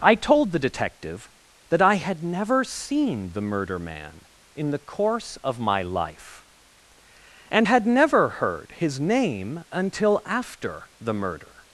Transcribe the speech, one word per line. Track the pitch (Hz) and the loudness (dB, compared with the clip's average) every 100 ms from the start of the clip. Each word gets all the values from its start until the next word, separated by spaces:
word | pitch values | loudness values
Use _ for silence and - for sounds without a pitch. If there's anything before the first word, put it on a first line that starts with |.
"I | 190 | 6
told | 220 - 294 247 | 4 4 4 4
the | 165 | 0
detective | 127 - 101 - 78 90 - _ _ _ _ | -2 -2 -4 -4 -10 -10 -14 _ _ _ _
that | 170 | 4
I | 190 | 4
had | 202 151 175 | 4 -2 -4
never | 170 180 208 262 | -4 -4 0 0
seen | 254 - - 285 285 120 92 | 0 -8 -4 0 0 -2 -4
the | 95 | -4
murder | 104 101 95 90 | -2 -2 -2 -4
man | 85 78 76 78 - _ _ | -6 -12 -14 -18 -20 _ _
in | - 147 | -6 -4
the | 143 | -4
course | - - 208 226 - - | -8 -2 0 0 -8 -6
of | 135 120 | -6 -2
my | 110 98 | 0 0
life, | 90 90 80 78 - - - _ _ _ _ _ _ - - - - | 0 -4 -4 -8 -20 -20 -20 _ _ _ _ _ _ -20 -20 -20 -2
and | 208 | 2
had | 214 247 214 | 4 4 4
never | 247 302 247 135 | 4 4 4 2
heard | - 107 82 - - | 0 -2 -2 -10 -4
his | 160 135 | -4 -2
name | 156 247 226 104 95 165 - | 0 2 0 -2 -6 -10 -8
until | 175 190 - 214 208 | -4 -4 2 2 2
after | - 226 240 - 104 78 - _ | 0 -6 -6 -8 -8 -8 -16 _
the | 113 | -4
murder. | 107 95 78 - - - | -2 -4 -6 -14 -20 -20